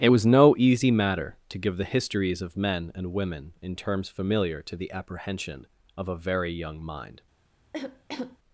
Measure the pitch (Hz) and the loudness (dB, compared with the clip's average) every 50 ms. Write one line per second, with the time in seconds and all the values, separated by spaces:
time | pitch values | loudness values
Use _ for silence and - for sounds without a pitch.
0 | - 120 123 113 101 117 123 135 143 147 - - 123 127 127 120 127 127 117 107 | 8 8 6 8 6 6 8 10 8 8 8 6 4 4 4 4 4 2 4 4
1 | 101 98 92 87 69 - - _ _ _ - 95 90 104 90 87 98 - - 127 | 2 2 0 -2 -4 -8 -10 _ _ _ -12 -4 -2 -2 -2 -2 -4 -2 -2 -2
2 | - - - 104 95 92 87 - 95 87 - 98 98 101 92 87 85 82 - 95 | -2 0 -2 0 0 0 -2 -2 -6 -8 -4 -2 -2 -2 -2 -2 -6 -8 -8 -8
3 | 92 90 87 101 98 90 82 76 69 82 - _ - 92 90 - - 101 101 98 | -8 -4 -4 -4 -4 -4 -4 -8 -10 -16 -18 _ -10 -10 -10 -6 -4 -2 -2 -2
4 | 95 - - - 95 98 107 107 95 85 80 73 - - - 85 92 - - 92 | -4 -6 -8 -4 -2 0 0 0 0 -2 -4 -8 -10 -12 -10 -8 -8 -8 -8 -12
5 | 90 - 90 85 - 101 98 90 - - 73 65 64 _ _ _ _ _ _ - | -10 -10 -12 -10 -8 -8 -8 -8 -8 -10 -12 -14 -16 _ _ _ _ _ _ -10
6 | 92 92 90 85 82 95 92 92 87 85 85 85 82 78 78 78 80 80 76 71 | -6 -6 -6 -6 -4 -2 -2 -2 -2 -4 -6 -6 -8 -10 -10 -10 -10 -10 -10 -12
7 | 57 50 60 - _ _ _ _ _ _ _ _ _ _ - 311 269 262 - _ | -14 -16 -18 -20 _ _ _ _ _ _ _ _ _ _ -12 -12 -12 -12 -16 _
8 | _ _ 311 254 247 254 - _ _ _ | _ _ -10 -10 -10 -12 -14 _ _ _